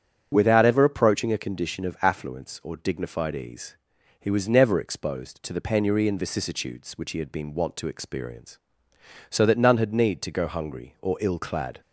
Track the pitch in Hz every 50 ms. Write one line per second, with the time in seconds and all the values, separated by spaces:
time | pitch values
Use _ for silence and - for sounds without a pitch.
0 | _ _ _ _ _ _ - 104 101 110 113 113 113 120 117 135 139 143 - -
1 | 120 110 104 - - 113 110 101 - 104 98 82 87 82 - - 95 90 82 -
2 | - 95 87 - - 67 64 65 - - - - _ 82 85 78 _ 98 85 76
3 | 90 - - 87 80 78 71 71 62 58 60 - - - - _ _ _ _ _
4 | _ _ _ _ _ 101 101 104 92 104 117 127 131 117 98 78 53 - - -
5 | - 73 69 65 65 - - _ - - 87 87 - - 110 107 104 101 104 107
6 | 107 107 101 90 92 - - 107 - - 80 - - 65 60 62 _ - - -
7 | 80 - - 82 78 67 - 80 76 76 76 80 85 78 - - - - - -
8 | - _ - 67 62 60 58 58 62 - - _ _ _ _ _ _ _ _ _
9 | _ - - - - _ - - 110 104 107 120 120 123 123 113 113 101 107 117
10 | 117 107 90 - - 90 78 92 87 76 85 85 78 76 69 62 60 64 _ _
11 | - 95 90 - 107 98 90 82 - - - 80 67 64 60 - _ _